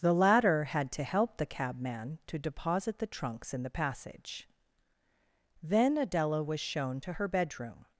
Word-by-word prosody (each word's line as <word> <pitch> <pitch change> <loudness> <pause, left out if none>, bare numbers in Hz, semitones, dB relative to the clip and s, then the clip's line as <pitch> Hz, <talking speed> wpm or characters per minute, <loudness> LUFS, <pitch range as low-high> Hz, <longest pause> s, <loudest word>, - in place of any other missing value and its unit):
The 175 -1 +5
latter 190 -4 +7
had 145 -2 -2
to 145 - -3
help 215 - +1
the 155 - -1
cabman 125 +1 -6
to 160 - -5
deposit 175 +9 -2
the 225 - -2
trunks 125 - -7
in 130 -2 -4
the 130 - -5
passage. 140 -2 -6 1.1
Then 225 - +4
Adela 155 - +1
was 155 0 -3
shown 135 -4 -3
to 175 +6 -7
her 200 +3 -3
bedroom. 145 - -3
155 Hz, 160 wpm, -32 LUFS, 135-190 Hz, 1.1 s, latter